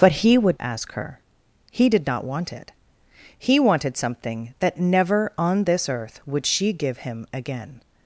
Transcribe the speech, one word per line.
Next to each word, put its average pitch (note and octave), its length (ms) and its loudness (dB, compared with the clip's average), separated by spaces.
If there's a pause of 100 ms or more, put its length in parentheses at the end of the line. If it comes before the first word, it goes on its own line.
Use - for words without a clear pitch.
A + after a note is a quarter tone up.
But F#3 100 8 (120)
he A#3 120 8
would G#3 240 2
ask - 360 -8
her; - 260 -10 (500)
he B3+ 180 2
did G#3 160 2
not C3 200 -4
want C#3+ 280 -6
it; - 200 -16 (640)
he C4+ 220 4
wanted D#3+ 360 2
something A#2 640 -6
that F3+ 220 -2
never F#3 580 2
on F3+ 260 0
this F3 240 0
earth A#2 380 -8
would C#3+ 200 -4
she G#3 260 0
give C#3 260 -4
him A2+ 340 -10
again. B2+ 480 -10 (260)